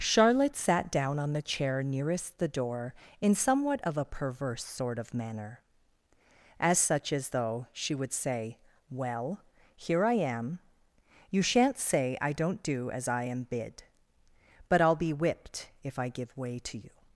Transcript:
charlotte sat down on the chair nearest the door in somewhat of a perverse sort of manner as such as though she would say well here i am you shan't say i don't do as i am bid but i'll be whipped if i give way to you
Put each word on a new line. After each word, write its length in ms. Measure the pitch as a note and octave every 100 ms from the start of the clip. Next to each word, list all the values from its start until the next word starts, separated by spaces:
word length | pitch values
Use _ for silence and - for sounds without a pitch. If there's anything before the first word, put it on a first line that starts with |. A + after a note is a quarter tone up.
charlotte 540 | - - A3 B3+ C#4+
sat 360 | - - F3 F#3
down 280 | D3 C#3 D3
on 140 | D3
the 100 | D3
chair 400 | - - C#3 C3+
nearest 560 | C#3 C3+ C#3+ F3 - -
the 80 | E3
door 480 | C#3+ A#2+ A#2+ A#2+ - - -
in 140 | G#3
somewhat 440 | G3+ - C4+ C#4+ C#4+
of 140 | E3+ D3+
a 60 |
perverse 600 | C#3 - C#3 B2+ C#3 A#2
sort 320 | - - B2 A#2+
of 160 | A2+
manner 480 | A#2+ A2+ A2 G#2+ A#2+ _ _ _ _ _ _ _ _ _ _
as 200 | E3+ F3+
such 340 | - D3 -
as 160 | C#3+ C3
though 400 | C3 A2+ A#2 B2
she 220 | - -
would 180 | C#3+ C3
say 460 | - C#3+ A#2+ A2 B2 _ _ _
well 520 | C3 B2+ A#2 B2+ G3+ _ _ _
here 300 | _ - E3+
i 80 | G#3+
am 480 | A#3 D3 A#2 A#2+ F3 _ _ _ _ _ _ -
you 120 | F#3+
shan't 340 | F3+ B3 C4 C4
say 400 | - D#3+ B2+ C3+
i 100 | D3
don't 320 | D3 D#3+ -
do 280 | - C3 B2
as 180 | B2+ B2+
i 160 | A#2+
am 220 | B2 B2
bid 400 | A#2+ A#2+ A2+ - - _ _ _ _ _ _ _ -
but 120 | F3
i'll 120 | E3
be 180 | D#3+ E3
whipped 560 | D3 E3 - - - - _
if 140 | C#3 -
i 120 | B2+
give 280 | B2+ B2 -
way 220 | B2 B2
to 180 | - A2+
you 140 | C3+ _ _